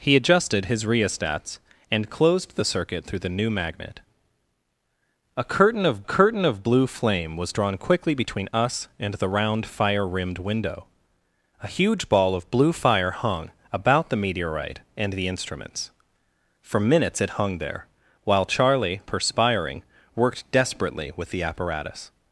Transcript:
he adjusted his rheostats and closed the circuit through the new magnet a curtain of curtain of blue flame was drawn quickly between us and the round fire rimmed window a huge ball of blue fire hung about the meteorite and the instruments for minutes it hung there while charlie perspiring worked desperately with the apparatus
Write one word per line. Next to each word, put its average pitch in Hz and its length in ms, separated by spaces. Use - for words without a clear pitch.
he 143 140
adjusted 127 500
his 110 180
rheostats 101 760
and 107 180
closed 170 460
the - 100
circuit 87 400
through 95 160
the 90 160
new 110 140
magnet 87 480
a 127 60
curtain 208 420
of 107 180
curtain 202 420
of 101 180
blue 127 240
flame 87 520
was 87 160
drawn 98 240
quickly 170 360
between 107 380
us 117 340
and 104 160
the 101 140
round 107 360
fire 101 420
rimmed 90 320
window 101 460
a 104 60
huge 196 420
ball 95 240
of 87 160
blue 143 240
fire 95 360
hung 90 420
about 131 380
the 120 80
meteorite 85 600
and 101 160
the 95 140
instruments - 640
for - 180
minutes 110 440
it - 180
hung 98 160
there 82 300
while 98 200
charlie 123 600
perspiring 95 800
worked 120 340
desperately 78 680
with 87 140
the 87 140
apparatus 80 680